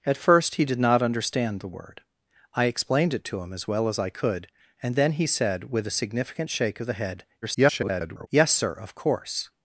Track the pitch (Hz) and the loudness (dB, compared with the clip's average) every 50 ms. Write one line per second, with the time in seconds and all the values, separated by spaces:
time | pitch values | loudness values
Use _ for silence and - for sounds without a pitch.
0 | _ 143 139 - - - 170 170 165 - - - 156 135 127 123 123 120 120 120 | _ 0 -2 2 6 6 6 6 6 0 0 -2 0 0 2 2 4 6 6 6
1 | 123 117 117 117 110 - - 131 120 110 101 95 - 95 87 - - - - - | 4 2 0 -2 -4 -2 -2 -2 -2 -2 -4 -6 -8 -10 -10 -12 -14 -14 -20 -20
2 | _ _ _ _ _ _ _ _ _ _ - 127 123 120 120 - - - 131 143 | _ _ _ _ _ _ _ _ _ _ 0 2 2 2 2 -2 -2 0 2 2
3 | 165 175 139 110 _ - - 98 90 90 92 90 - - 104 107 113 113 107 - | 2 2 0 -4 _ -6 -6 -6 -6 -8 -10 -8 -4 -2 -2 0 0 0 0 -2
4 | 98 95 _ - - 120 98 87 92 - _ _ _ _ _ _ - 123 120 139 | -4 -4 _ -2 -2 0 0 -2 -6 -12 _ _ _ _ _ _ -6 -2 2 2
5 | 139 156 156 151 170 147 - - 123 104 95 90 104 - 127 113 104 107 - - | 2 2 2 0 -2 -2 0 0 0 0 0 -2 -6 -2 -2 -2 -2 -2 -4 -4
6 | 120 101 110 120 120 - - - 160 160 - - 123 107 101 - 120 120 110 95 | -4 -2 -2 -4 -4 -4 -6 -8 -6 -4 -2 -2 -2 -2 -2 -4 -6 -6 -4 -4
7 | 113 92 92 - - _ _ _ - 107 - - 131 143 - - 113 98 95 90 | -4 -6 -6 -10 -14 _ _ _ -10 -6 2 4 4 4 6 2 -2 -2 -2 -4
8 | 85 82 85 - - - - 143 156 147 - - 117 95 80 - - - - - | -4 -6 -10 -14 -10 0 4 4 4 4 4 0 0 -2 -4 -6 -12 -14 -14 -4
9 | - 156 123 - - - - - - - _ _ | -2 -2 -2 -2 -4 -10 -10 -10 -10 -12 _ _